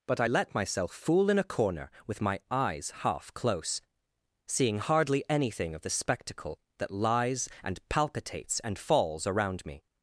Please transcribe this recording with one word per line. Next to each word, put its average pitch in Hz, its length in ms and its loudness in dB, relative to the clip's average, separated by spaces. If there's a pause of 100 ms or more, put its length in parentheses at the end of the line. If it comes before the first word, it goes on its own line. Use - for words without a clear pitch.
But 127 120 0
I 123 80 4
let 143 300 0
myself 95 360 0
fool 190 380 4
in 202 100 4
a 185 40 2
corner 90 480 0 (160)
with - 140 -6
my 98 180 0 (100)
eyes 123 420 -2 (100)
half 90 320 -2
close, - 480 -2 (680)
seeing 107 320 2
hardly 139 500 2
anything 110 460 0
of 78 80 -10
the 95 60 -6
spectacle - 720 -4 (200)
that - 120 -4
lies 120 580 0 (140)
and 92 260 -6
palpitates - 720 -2
and 101 180 -4
falls 87 480 2
around 98 380 0
me. 71 180 -10 (200)